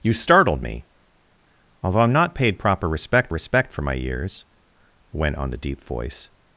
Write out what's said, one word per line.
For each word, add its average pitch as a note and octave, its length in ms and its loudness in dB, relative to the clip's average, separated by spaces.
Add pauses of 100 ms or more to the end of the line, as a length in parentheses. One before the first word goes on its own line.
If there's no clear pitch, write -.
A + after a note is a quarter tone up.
you A2 120 2
startled C3 500 4
me!" A#1 240 -10 (960)
"Although F#2 160 0
I'm A#2 140 4
not E3 200 2
paid A#2 240 0
proper F#2+ 300 0
respect E2 460 0
respect B2 440 -2
for - 100 -8
my C#2 120 -2
years" C2 500 -6 (680)
went D#2 220 -2
on C#2 160 -6
the B1+ 80 -8
deep C2+ 240 -8
voice. - 480 -10 (280)